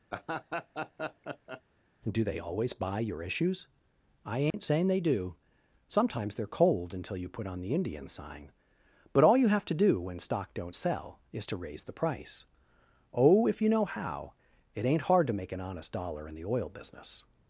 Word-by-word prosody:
do 115 - +1
they 100 - -3
always 120 +3 -1
buy 95 +3 -4
your 110 -6 -4
issues?" 170 - -1 0.6
"I 115 +5 -3
ain't 150 +3 0
saying 160 +5 +3
they 190 0 +3
do. 95 - 0 0.5
Sometimes 120 - +1
they're 110 - -4
cold 105 - +3
until 95 +2 -6
you 90 0 -6
put 115 +1 -9
on 90 -1 -7
the 95 +10 -4
Indian 180 +3 -2
sign. 70 -1 -5 0.6
But 135 - +7
all 225 +4 +10
you 255 -4 +6
have 210 -1 +3
to 170 - -1
do 195 - +5
when 90 0 -8
stock - - -2
don't 85 0 -4
sell - - 0
is - - 0
to - - -2
raise - - -6
the - - -12
price. - - -2 0.7
Oh, 165 - +8
if - - 0
you 220 - +5
know 220 -1 +4
how, - - -7 0.4
it - - -5
ain't 155 +5 +3
hard 180 -3 +5
to 115 - 0
make 95 -2 -6
an 95 - -5
honest 90 -4 -7
dollar 75 -4 -6
in 80 - -12
the 80 +2 -11
oil 120 +4 -1
business!" - - -6
115 Hz, 180 wpm, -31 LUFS, -, 0.7 s, all